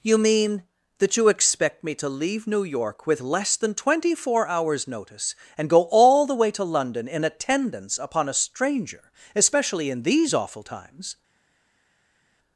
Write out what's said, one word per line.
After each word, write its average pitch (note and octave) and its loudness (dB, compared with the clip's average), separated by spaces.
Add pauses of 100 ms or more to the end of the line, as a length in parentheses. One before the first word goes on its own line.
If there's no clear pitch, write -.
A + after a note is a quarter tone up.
You A3 2
mean G#3+ 0 (360)
that F#3+ 0
you A3+ 6
expect - 0
me D#3 -6
to D3 -6
leave F3 -6
New G#3 -2
York B2+ -6
with D3+ 0
less E3 -2
than G#3+ -2
twenty E4 -2
four A3+ -2
hours' D#3+ -2
notice, G#2+ -10 (220)
and D#3 -4
go E3+ 8
all B3+ 8
the C4+ -4
way A3+ 2
to G3+ -6
London B2+ -4
in D#3 -4
attendance D3+ -4
upon C#3+ -2
a C3 -8
stranger, - -4 (240)
especially G3 0
in B2 -6
these C4+ 2
awful G#2+ -4
times? A#2+ -16 (1400)